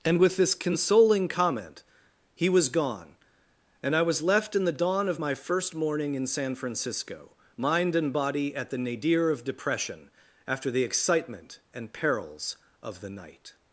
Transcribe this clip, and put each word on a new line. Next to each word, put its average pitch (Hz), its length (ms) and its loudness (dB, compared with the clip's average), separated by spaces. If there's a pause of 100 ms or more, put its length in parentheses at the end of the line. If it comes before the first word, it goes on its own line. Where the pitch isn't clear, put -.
And 170 160 2
with 180 180 4
this 185 180 2
consoling 202 720 4
comment 127 560 -2 (500)
he 175 160 0
was 180 200 4
gone, 120 480 -2 (680)
and 139 120 0
I 160 60 4
was 160 200 2
left 208 340 2
in 196 100 4
the 175 60 4
dawn 185 360 0
of 165 140 -2
my 147 160 -2
first 180 400 -4
morning 151 400 -2
in 131 120 -2
San 131 280 -4
Francisco, 110 840 -8 (200)
mind 165 380 0
and 151 180 0
body 143 420 0
at 131 160 -6
the 127 80 -4
nadir 156 520 0
of 120 140 -4
depression 110 680 -4 (360)
after 131 240 -2
the 127 120 0
excitement 123 760 -2 (140)
and 117 180 -10
perils 95 640 -4 (260)
of 98 180 -12
the 98 100 -10
night. 90 440 -16 (180)